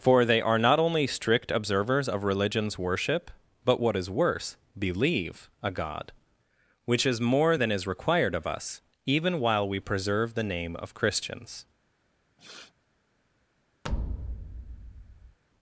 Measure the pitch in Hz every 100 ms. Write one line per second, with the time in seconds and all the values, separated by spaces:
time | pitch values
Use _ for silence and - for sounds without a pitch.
0 | 127 127 117 113 110 113 117 151 165 165
1 | 139 - - 113 - 113 104 98 107 135
2 | 131 101 101 98 101 113 107 - 90 92
3 | - 165 - - _ _ - 127 117 98
4 | 90 101 165 85 - - _ 95 95 90
5 | 147 143 82 - - _ 104 87 80 78
6 | - - _ _ _ _ _ _ - 120
7 | 135 113 120 131 160 160 113 101 95 90
8 | - 170 110 85 80 78 - - _ _
9 | - 143 175 170 117 107 101 98 - 101
10 | 95 104 113 113 107 87 85 85 - -
11 | 110 - - - - - - _ _ _
12 | _ _ _ _ - - - _ _ _
13 | _ _ _ _ _ _ _ _ - -
14 | - - - - - - - - - -
15 | - - - _ _ _